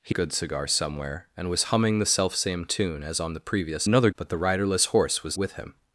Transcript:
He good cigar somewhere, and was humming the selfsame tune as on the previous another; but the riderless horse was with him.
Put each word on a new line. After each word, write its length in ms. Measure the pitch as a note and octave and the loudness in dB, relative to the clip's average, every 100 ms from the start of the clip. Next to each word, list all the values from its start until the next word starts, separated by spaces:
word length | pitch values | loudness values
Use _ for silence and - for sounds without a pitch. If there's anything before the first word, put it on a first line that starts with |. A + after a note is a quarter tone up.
He 120 | - | -4
good 240 | - E2 | -2 -2
cigar 340 | - E2 D2 C#2+ | -2 -4 -4 -2
somewhere, 600 | - D2+ D2 C#2+ D2 - - | 0 0 -4 -6 -8 -12 -8
and 120 | F2 | -2
was 160 | F2 | 0
humming 340 | - A2+ A2+ G#2+ | 2 4 4 2
the 80 | G2+ | 2
selfsame 580 | - F#2+ - G2 F2+ | 2 0 0 -2 -4
tune 380 | F2 - F#2+ D2+ | -4 -2 -2 -2
as 180 | D2 D#2+ | -6 -4
on 140 | E2 | -4
the 60 | D#2+ | -6
previous 480 | - G2+ D#2+ D#2 | -2 -2 -2 -2
another; 260 | G#2 A#2+ A#2 - | 4 6 4 2
but 120 | G2+ | -6
the 80 | E2+ | -2
riderless 500 | F#2 F#2 G2+ F#2 - | 0 2 0 2 4
horse 360 | A2+ D#2 - | 4 4 -2
was 140 | D#2+ F#2 | -6 -4
with 160 | F#2+ | -4
him. 220 | - - _ _ | -6 -16 _ _